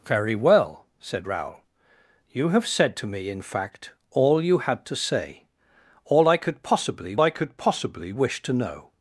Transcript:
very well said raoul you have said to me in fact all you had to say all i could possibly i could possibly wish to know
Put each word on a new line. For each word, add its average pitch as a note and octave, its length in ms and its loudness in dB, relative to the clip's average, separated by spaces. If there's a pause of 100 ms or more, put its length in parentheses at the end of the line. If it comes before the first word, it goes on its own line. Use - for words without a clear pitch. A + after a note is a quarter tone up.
very A2 300 0
well A2 540 2 (120)
said F#2+ 280 -8
raoul E2+ 340 -6 (720)
you C#3+ 180 -2
have A3 180 2
said C#3 300 -2
to - 100 -8
me G2 220 -8
in G2 140 -6
fact - 500 -8 (180)
all C#3 300 4
you F3 200 2
had - 260 -4
to C3+ 100 -8
say E2 480 -4 (640)
all D#3 200 4
i E3+ 120 6
could - 240 -6
possibly - 560 -2
i D#3+ 120 4
could - 260 -8
possibly - 560 -4
wish B2 280 -2
to B2+ 140 -2
know F2+ 460 -4